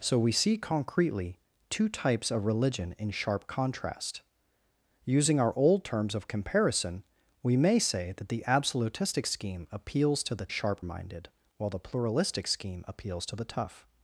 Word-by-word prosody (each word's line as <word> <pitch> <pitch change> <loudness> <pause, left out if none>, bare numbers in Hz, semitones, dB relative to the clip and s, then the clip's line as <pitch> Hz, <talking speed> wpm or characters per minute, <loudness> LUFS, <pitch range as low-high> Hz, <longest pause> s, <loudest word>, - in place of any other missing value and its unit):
So 125 +4 +3
we 115 0 +4
see 210 - +4
concretely 145 - -1 0.3
two 215 +1 +2
types 130 - 0
of 110 -3 -1
religion 110 -5 0
in 105 -1 -4
sharp 100 +1 -2
contrast. 130 -1 -4 0.8
Using 145 +3 +5
our 115 -3 +3
old 180 +9 +6
terms 105 -2 -2
of 105 -2 -5
comparison, 105 - +1 0.4
we 125 0 +3
may 180 - +6
say 95 - +1
that 105 - -11
the 115 -2 -3
absolutistic 135 - +1
scheme 90 -6 -4
appeals 145 +7 +1
to - - -3
the 105 -4 -7
sharp 100 0 -2
minded 85 -1 -10 0.3
while 105 - -3
the 95 -2 -6
pluralistic 125 - -1
scheme 90 -4 -2
appeals 95 -2 -7
to - - -7
the 115 - -5
tough. 115 - -7
115 Hz, 160 wpm, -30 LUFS, 100-140 Hz, 0.8 s, old